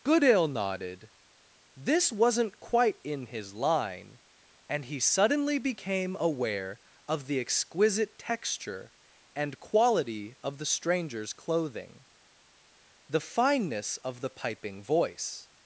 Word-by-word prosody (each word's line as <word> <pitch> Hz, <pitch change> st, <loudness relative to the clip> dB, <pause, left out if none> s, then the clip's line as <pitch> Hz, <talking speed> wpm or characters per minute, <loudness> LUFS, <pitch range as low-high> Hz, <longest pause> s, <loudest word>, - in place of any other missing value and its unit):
Goodale 260 Hz, -, +6 dB
nodded. 95 Hz, -8 st, -5 dB, 0.6 s
This 320 Hz, -, +3 dB
wasn't 230 Hz, -1 st, +2 dB
quite 235 Hz, -3 st, +3 dB
in 140 Hz, -3 st, -6 dB
his 105 Hz, -4 st, -9 dB
line, 120 Hz, -, -1 dB, 0.5 s
and 145 Hz, -2 st, -3 dB
he 140 Hz, +2 st, -7 dB
suddenly 285 Hz, -, +4 dB
became 195 Hz, -8 st, -2 dB
aware 110 Hz, -, -1 dB, 0.3 s
of 150 Hz, -3 st, -3 dB
the 140 Hz, -2 st, 0 dB
exquisite 205 Hz, -, +2 dB
texture 235 Hz, -1 st, -5 dB, 0.4 s
and 145 Hz, -2 st, -4 dB
quality 125 Hz, -, +2 dB
of 140 Hz, 0 st, -6 dB
the 150 Hz, -, -8 dB
stranger's 155 Hz, -, 0 dB
clothing; 165 Hz, -5 st, -4 dB, 1.0 s
the 160 Hz, +3 st, +1 dB
fineness 205 Hz, -, +1 dB
of 130 Hz, -1 st, -8 dB
the 130 Hz, -, -4 dB
piping 100 Hz, -2 st, -7 dB
voice. -, -, -1 dB
155 Hz, 110 wpm, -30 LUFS, -, 1.0 s, Goodale